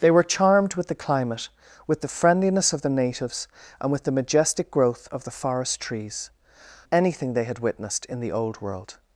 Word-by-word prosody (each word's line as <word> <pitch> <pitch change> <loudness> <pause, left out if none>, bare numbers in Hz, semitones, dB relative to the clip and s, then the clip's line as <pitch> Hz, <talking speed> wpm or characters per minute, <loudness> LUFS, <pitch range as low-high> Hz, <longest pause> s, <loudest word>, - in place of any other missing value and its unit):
They 165 - +8
were 175 +1 +8
charmed 195 +2 +4
with 180 -1 -4
the 165 - -4
climate, 125 -7 -2 0.4
with 155 -1 -1
the 145 - -4
friendliness 185 +4 +4
of 155 - -3
the 145 - -1
natives 125 -2 -2 0.3
and 135 - -1
with 145 -1 -2
the 145 - -1
majestic 155 +6 +2
growth 125 -5 +1
of 135 -1 -8
the 120 0 -10
forest 130 -1 -2
trees, 105 -3 -7 0.6
anything 170 -7 +2
they 120 -1 +1
had 120 0 -7
witnessed 110 -3 -3
in 125 -1 -8
the 115 -3 -5
Old 110 -1 -3
World. 95 -2 -9
135 Hz, 190 wpm, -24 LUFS, 120-170 Hz, 0.6 s, They